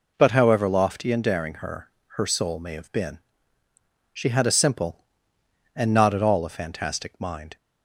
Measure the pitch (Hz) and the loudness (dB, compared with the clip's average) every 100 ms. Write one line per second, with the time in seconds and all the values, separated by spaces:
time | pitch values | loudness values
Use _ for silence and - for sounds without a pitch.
0 | _ _ 135 127 117 107 101 95 95 - | _ _ 4 6 6 4 2 2 0 -2
1 | 127 117 113 87 78 78 - 82 - _ | -4 -2 -2 -2 -6 -10 -10 -12 -16 _
2 | _ - 101 - 90 82 85 80 - 120 | _ -6 -4 -2 -4 -6 -10 -12 -6 -6
3 | 85 73 _ _ _ _ _ _ _ _ | -6 -10 _ _ _ _ _ _ _ _
4 | _ - 135 123 120 - 151 120 85 - | _ -4 -2 0 0 2 0 0 -6 -8
5 | _ _ _ _ _ _ _ - 113 110 | _ _ _ _ _ _ _ -4 2 4
6 | 107 98 107 95 85 - 82 - 85 - | 4 4 2 2 -2 -10 -12 -8 -8 -8
7 | - _ 92 80 78 - _ _ | -12 _ -10 -10 -14 -20 _ _